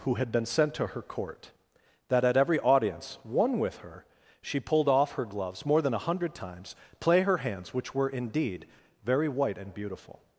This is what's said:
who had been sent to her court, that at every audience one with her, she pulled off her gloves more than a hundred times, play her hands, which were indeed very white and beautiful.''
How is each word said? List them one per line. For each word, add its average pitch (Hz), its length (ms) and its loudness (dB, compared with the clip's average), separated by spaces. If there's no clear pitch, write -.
who 131 140 0
had 120 160 -2
been 117 140 2
sent 151 300 2
to 117 120 -2
her 117 140 -8
court, - 500 -8
that 123 160 4
at 123 120 4
every 143 220 4
audience 117 640 2
one 180 360 0
with 104 180 0
her, - 280 -16
she - 180 -4
pulled 147 300 2
off 135 240 4
her 127 120 -2
gloves 98 400 -6
more 151 160 4
than 147 120 2
a 156 120 -2
hundred 175 300 -2
times, 90 400 -12
play 175 240 4
her 185 160 2
hands, 104 360 -6
which 127 200 -6
were 135 140 0
indeed 123 580 -4
very 139 240 2
white 123 300 -2
and 98 160 -12
beautiful.'' 101 480 -10